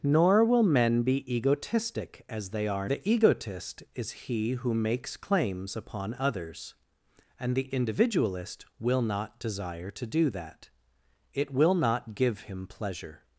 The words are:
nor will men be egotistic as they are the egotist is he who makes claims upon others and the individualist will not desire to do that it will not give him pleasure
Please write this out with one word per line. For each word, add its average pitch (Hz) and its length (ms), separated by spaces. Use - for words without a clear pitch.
nor 170 400
will 240 200
men 120 400
be 131 320
egotistic 135 920
as 107 220
they 104 180
are 98 220
the - 220
egotist 185 760
is - 300
he 113 260
who 123 220
makes 113 440
claims 98 580
upon 104 440
others 101 560
and 127 160
the 131 140
individualist 120 960
will 123 220
not 107 380
desire 95 520
to - 160
do 151 240
that 80 380
it 143 180
will 156 240
not 120 400
give 123 260
him 95 260
pleasure 90 580